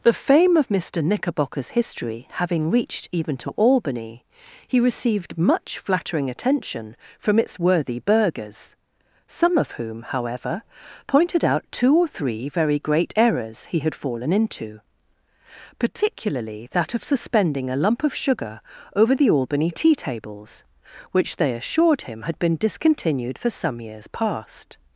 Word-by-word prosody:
The 235 - +6
fame 335 +9 +5
of 290 -8 +2
Mister 180 -4 0
Knickerbocker's 150 -7 -2
History 120 - -2
having 170 -2 -1
reached 240 -1 0
even 160 -5 -3
to 130 - -6
Albany, 135 - +1 0.4
he 255 - +3
received 230 -7 +1
much 165 - +1
flattering 165 -6 -2
attention 125 - -2 0.2
from 210 0 +1
its 225 - +1
worthy 165 -9 +1
burghers; 185 - 0 0.5
some 345 -1 +2
of - - -2
whom, 115 -1 -8
however, 125 - -5 0.4
pointed 340 +4 +3
out - - 0
two 255 +4 +5
or 345 +1 +4
three 130 - -5
very 150 -2 +1
great 155 +3 0
errors 125 - +1
he 170 - -2
had 155 0 -1
fallen 130 +4 -3
into, 115 - -1 1.0
particularly 135 - -2
that 175 +6 0
of 235 - -3
suspending 185 - +2
a 130 - -2
lump 215 - +1
of 300 -3 +1
sugar 110 - -1 0.4
over 220 +5 +5
the 270 -2 +4
Albany 145 +2 +1
tea 320 - +4
tables, 105 - -6 0.5
which 185 0 +1
they 145 -7 +1
assured 300 - +2
him 110 0 -11
had 165 0 -5
been 170 -1 +2
discontinued 160 - 0
for 240 - -1
some 160 - 0
years 110 -2 -11
past. 210 - -5
165 Hz, 145 wpm, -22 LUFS, -, 1.0 s, The